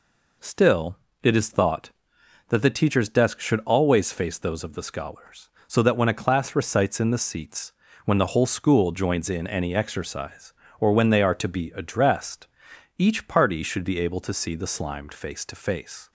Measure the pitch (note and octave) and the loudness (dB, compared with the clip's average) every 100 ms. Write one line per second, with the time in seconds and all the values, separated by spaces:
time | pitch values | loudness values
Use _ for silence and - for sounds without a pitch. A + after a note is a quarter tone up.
0 | _ _ _ _ - - F#3 F2+ E2 F#2+ | _ _ _ _ -16 4 4 4 -2 -10
1 | _ _ A#2+ A2+ A2 - F2+ D#2+ - _ | _ _ 2 2 2 2 2 0 -10 _
2 | _ _ _ _ _ A#2 C3 - D#3 C3 | _ _ _ _ _ 2 2 2 0 2
3 | G#2+ A#2+ A#2 - - A2 - A#2+ D3+ A#2 | 2 2 2 0 -2 -2 2 2 6 4
4 | F2 - E2+ - F2 D#2+ E2 D2+ - - | 2 -4 -6 -4 -6 -6 -8 -10 -10 -10
5 | D2 - - - - _ _ - A#2 A#2 | -10 -14 -20 -20 -20 _ _ 2 2 2
6 | A#2 A2 - C3+ C3+ D3 - G#2+ G2 - | 0 0 2 0 0 -4 0 0 0 0
7 | A2+ A#2+ - E2+ D2 - - _ _ - | 0 0 -4 -8 -10 -12 -14 _ _ -8
8 | - G#2 F#2 B2 B2 - - C3+ F2 E2 | 0 2 2 2 0 0 4 4 4 0
9 | F#2 F2 E2 F2 F2 G2+ F2 F#2 G#2+ - | -2 -2 -2 -6 -4 -4 -2 -2 -4 -6
10 | - - D2 - - _ - _ G#2+ G#2+ | -8 -8 -10 -14 -20 _ -20 _ 2 4
11 | A2+ G#2+ G2 F2 G2 F#2 E2 - E2+ A2+ | 4 4 4 0 -4 -4 -6 -10 -8 0
12 | C3+ G2+ - - - _ - - _ - | 2 2 -6 -16 -20 _ -20 -20 _ 0
13 | F#3+ A3 - E3+ B2+ D#2+ - G2+ F2+ F2 | 0 0 -2 0 2 0 -4 -4 -4 -2
14 | F2 F2+ - - - E2 F#2 - D2 C#2+ | -2 -2 -6 -6 -6 -6 -6 -6 -6 -8
15 | C#2+ - D2+ - - - - E2+ - - | -12 -12 -12 -10 -12 -8 -6 -6 -8 -20
16 | - | -18